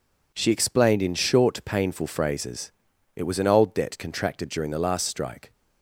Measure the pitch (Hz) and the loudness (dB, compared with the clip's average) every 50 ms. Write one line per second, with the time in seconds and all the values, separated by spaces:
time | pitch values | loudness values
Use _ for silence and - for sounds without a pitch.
0 | _ _ _ _ _ _ _ - - 120 107 - - - _ 127 120 113 107 101 | _ _ _ _ _ _ _ -2 0 0 2 2 0 0 _ 4 4 4 4 2
1 | 95 90 87 - - - - 127 123 117 - - _ - 107 101 98 92 90 - | 0 -2 -2 -2 0 2 4 4 4 4 0 -4 _ -4 -2 0 0 0 -2 -4
2 | 80 76 - - 80 76 73 69 - 62 60 - - - _ _ _ _ _ _ | -8 -6 -2 -2 -2 -2 -2 -4 -6 -10 -10 -12 -14 -16 _ _ _ _ _ _
3 | _ _ _ - 87 82 95 92 95 98 101 110 110 92 _ 92 78 - - - | _ _ _ -8 -6 -4 -2 0 4 6 6 6 6 4 _ -4 -2 -2 -8 -10
4 | - 82 80 - - 87 - - 87 73 - 82 78 73 76 78 87 90 90 87 | -12 -10 -6 -4 -4 -4 -4 -6 -10 -8 -6 -6 -4 -4 -2 -2 -2 -2 -2 -2
5 | - - - - 73 62 58 - - - _ _ _ _ _ _ | -4 -6 -6 -6 -8 -8 -10 -16 -20 -20 _ _ _ _ _ _